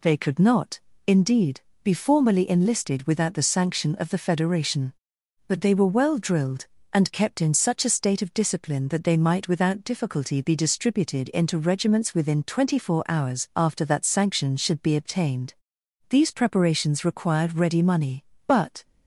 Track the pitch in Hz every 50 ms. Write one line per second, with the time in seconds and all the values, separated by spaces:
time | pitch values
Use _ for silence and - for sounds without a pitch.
0 | - 170 151 147 - 151 139 - 185 233 247 185 - _ - - _ - - -
1 | _ - 196 190 180 233 240 240 190 139 131 - _ _ _ _ _ 208 175 -
2 | - - 285 302 269 233 202 185 185 - 180 175 180 214 240 - - - 139 131
3 | 135 160 160 151 165 165 196 156 143 - - 190 180 180 175 - - 156 147 -
4 | 175 156 - 180 - - 170 147 160 165 180 165 147 - - 143 131 131 - _
5 | _ _ _ _ _ _ _ _ _ - 196 180 - 202 202 190 196 190 180 240
6 | 269 302 311 233 - - 180 156 135 131 131 135 - _ - - - _ - 202
7 | 190 - - - 208 214 _ - 165 156 151 - - 240 247 - - 247 - -
8 | - 202 196 - 214 175 _ - 208 - - - - - 147 135 135 135 165 160
9 | - 175 165 160 160 160 170 190 - - 180 170 185 185 196 202 - - 247 -
10 | 233 208 - 151 131 - 147 139 135 - 160 147 160 156 - - - 240 - 220
11 | 160 - - 135 131 - - - 170 156 - 160 151 175 185 196 - 220 214 220
12 | 220 - - 170 151 151 151 147 147 - - 254 269 262 294 254 - - 170 160
13 | - - 165 156 139 127 127 123 - _ _ 170 165 160 - - 160 143 151 147
14 | - - - 196 202 196 - - 147 139 135 139 - - 160 147 - 160 151 147
15 | 147 - - 185 170 143 131 127 127 127 _ _ _ _ _ _ _ _ _ _
16 | _ _ - 269 320 - - - 247 214 - 190 180 165 160 - - 151 147 -
17 | - 175 - - - 170 156 156 165 165 165 160 175 165 170 170 175 185 180 165
18 | 147 131 131 135 _ - - - _ - 277 220 160 - _ - - _ _ _
19 | _